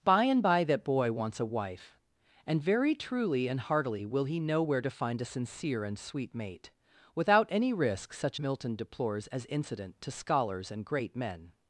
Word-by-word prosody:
By 190 +3 +8
and 260 0 +5
by 175 -4 +6
that 155 - +2
boy 135 -4 +2
wants 110 -1 -4
a 120 - +1
wife, 100 -6 -6 0.5
and 160 +1 +2
very 235 - +4
truly 200 - 0
and 130 +1 -2
heartily 125 -7 0
will 140 +7 0
he 160 +5 -2
know 155 0 +2
where 145 -5 +1
to 135 - -1
find 120 -1 -3
a - - -2
sincere 125 0 -4
and 105 0 -6
sweet 130 +1 -7
mate, 100 -7 -9 0.4
without 205 +7 +7
any 230 +6 +3
risk 100 - 0
such 145 0 -3
Milton 135 -5 -3
deplores 105 -2 -4
as 130 -2 -6
incident 115 - -6
to - - -7
scholars 95 +1 -1
and 105 0 -8
great 130 -7 -3
men. 90 -9 -6
130 Hz, 190 wpm, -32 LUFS, 110-155 Hz, 0.5 s, By